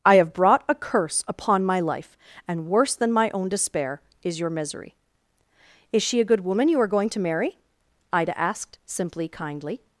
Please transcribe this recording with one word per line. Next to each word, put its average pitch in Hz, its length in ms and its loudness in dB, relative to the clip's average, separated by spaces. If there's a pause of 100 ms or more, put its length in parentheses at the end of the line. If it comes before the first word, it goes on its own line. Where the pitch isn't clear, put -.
I 196 100 8
have 170 180 6
brought 196 340 4
a 294 80 2
curse - 520 -2
upon 190 360 0
my 185 160 0
life, 151 360 -4 (320)
and 165 200 -6
worse 220 280 2
than 233 160 0
my 226 200 2
own 185 180 -4
despair 143 520 -4 (220)
is 165 160 -4
your 165 100 -4
misery." 156 460 -8 (960)
"Is 220 100 2
she 240 180 0
a 226 60 2
good 220 160 2
woman 196 280 0
you 320 100 2
are 220 80 2
going 202 220 0
to 214 100 -6
marry?" 180 400 -2 (540)
Ida 170 240 0
asked - 480 -6
simply 165 420 -6
kindly. 147 560 -10 (160)